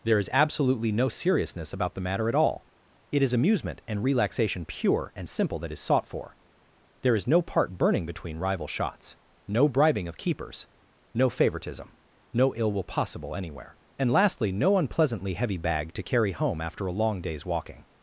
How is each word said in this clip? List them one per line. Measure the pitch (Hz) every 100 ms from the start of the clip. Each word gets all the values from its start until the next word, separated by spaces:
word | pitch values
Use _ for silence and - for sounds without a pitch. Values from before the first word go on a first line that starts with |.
There | 113 107
is | 98
absolutely | 131 147 - 131 123 113
no | 107 131
seriousness | - 175 156 80 85 80
about | 98 101
the | -
matter | 92 98 110
at |
all, | 135 151 - _ _ _ _ _
it | 143
is | 135
amusement | 117 156 214 90 69 -
and | 104
relaxation | 123 131 104 - 110 92
pure | 85 - 214 104 69
and | - 92
simple | - 196 82
that | 80
is | 76
sought | - 139 -
for; | 73 - - _ _ _ _ _ _
there | 127 110
is | 110
no | 165
part | - 170 101 92
burning | 185 143
between | 80 - 87 80
rival | 92 95 76
shots, | - 80 - - - _ _
no | - 107 147
bribing | 123 156 117 85
of |
keepers, | - 180 - 64 - - _ _ _ _
no | 110 131
favoritism, | - 131 80 - 71 - _ _ _ _
no | 113 131
ill | 117 110
will | 101
possible | - - 127 - 73
anywhere; | 82 87 69 53 - _ -
and | 127
lastly, | 147 202 - 104
no | 95 156 196
unpleasantly | 151 - 151 107 95
heavy | 87 117 92
bag | 82 78 80
to | - -
carry | 127 104
home | 85 147 80
after | 82 -
a | 95
long | 92 110 98
day's | 87 78
walking. | 92 85 - 67 - _